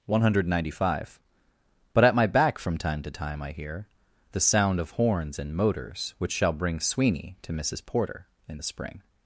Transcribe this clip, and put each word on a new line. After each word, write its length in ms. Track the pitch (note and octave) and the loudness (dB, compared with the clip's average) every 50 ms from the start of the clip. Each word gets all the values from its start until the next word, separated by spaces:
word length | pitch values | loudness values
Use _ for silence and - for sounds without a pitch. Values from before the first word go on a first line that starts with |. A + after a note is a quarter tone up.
| _ | _
One 160 | - G#2+ A2 | 2 2 4
hundred 260 | A2+ A2 G2+ G2+ F2+ | 4 6 4 4 2
ninety 440 | F2 F2 E2+ D#2+ D2+ - - F#2+ F2+ | 2 0 0 0 -2 -2 0 0 0
five 280 | D#2+ D2 - - - _ _ _ _ _ _ _ _ _ _ _ _ _ _ _ _ | 0 -2 -6 -10 -16 _ _ _ _ _ _ _ _ _ _ _ _ _ _ _ _
But 100 | A#2 A2+ | 6 6
at 120 | B2 G#2 | 6 6
my 100 | A#2+ A2+ | 4 2
back 320 | F#2+ - B2+ D#3 D3+ - | 4 4 4 4 4 2
from 200 | - - F#2 E2+ | -2 -4 -4 -4
time 260 | D#2+ - D#2+ D2+ D2+ C#2 | -2 -2 -2 -4 -2 -6
to 80 | D2+ | -8
time 300 | C#2+ - E2+ D2 D2 D2 | -8 -6 -6 -6 -6 -6
I 100 | C#2+ C#2+ | -8 -10
hear 360 | D2 D#2 D2+ D2+ D#2 F#2 G#2 _ _ _ _ _ _ _ _ _ | -10 -10 -10 -10 -10 -10 -12 _ _ _ _ _ _ _ _ _
The 80 | - G2 | -2 0
sound 400 | - - - G#2+ G2+ G2 F#2+ F2 | 2 4 4 4 4 4 2 0
of 120 | E2 - | -2 -4
horns 460 | - - A#2 A#2 G#2 F2 D#2 D2 C#2+ | 0 0 2 2 2 0 -2 -4 -6
and 180 | - C#2+ D2 D#2 | -6 -6 -4 -2
motors, 600 | F2 G#2 G#2+ F2 D2+ B1 A#1+ - - - - - | 2 2 2 2 0 -8 -10 -10 -10 -10 -12 -6
which 140 | _ F#2 F2 | _ -4 -4
shall 220 | - - G2+ F2 D#2+ | 0 0 0 0 0
bring 260 | D2+ F2 F2 E2 D#2+ | 0 -2 -2 -2 -2
Sweeney 580 | - - - - C3 B2+ F2 C#2+ - E2+ F2+ _ - | -2 -2 0 2 2 2 0 0 -6 -12 -16 _ -10
to 100 | - E2 | -8 -6
Missus 280 | D#2 D2+ - - - | -4 -4 -4 -6 -8
Porter 460 | - - - B2 G#2 - - - F#2 _ _ _ _ | -12 -4 -2 -2 -2 -2 -6 -14 -16 _ _ _ _
in 120 | - D#2+ | -14 -14
the 60 | D2 D2 | -10 -10
spring. 380 | - - - C2+ - - F#2+ _ _ _ _ _ | -12 -10 -10 -12 -10 -12 -16 _ _ _ _ _